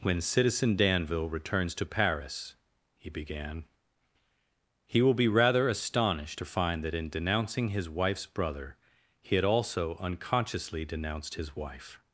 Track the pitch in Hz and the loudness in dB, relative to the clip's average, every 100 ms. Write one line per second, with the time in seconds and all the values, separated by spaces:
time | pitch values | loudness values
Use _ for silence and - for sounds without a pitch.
0 | 98 87 - - 123 - 123 98 101 92 | 2 0 2 4 4 2 2 4 4 4
1 | 80 82 80 80 - 98 87 - 92 - | 2 -2 -2 -4 -2 0 0 -2 -4 2
2 | 101 76 69 - - - _ _ _ _ | 2 0 -6 -10 -12 -18 _ _ _ _
3 | - 76 76 76 76 82 80 _ _ _ | -10 -10 -8 -6 -6 -8 -10 _ _ _
4 | _ _ _ _ _ _ _ _ _ 117 | _ _ _ _ _ _ _ _ _ 4
5 | 131 123 120 107 120 127 131 104 - 123 | 4 4 4 6 6 4 2 -2 -2 2
6 | 110 78 76 - - - 87 82 80 82 | 2 0 -6 -8 -4 0 0 0 -2 -2
7 | 80 82 87 107 107 - 117 101 82 80 | -4 -2 0 0 0 -2 -2 -2 -4 0
8 | 92 98 - - 82 71 69 - _ _ | 0 0 -6 -2 -2 -2 -10 -14 _ _
9 | _ _ - 92 98 113 113 - 82 82 | _ _ 0 2 4 2 2 -2 -2 -2
10 | 92 90 - 127 113 110 - 82 80 80 | -6 -6 0 0 0 -6 -6 -6 -4 -4
11 | 78 78 - - 78 73 73 69 - - | -4 -6 -6 -8 -8 -6 -10 -10 -16 -20
12 | _ | _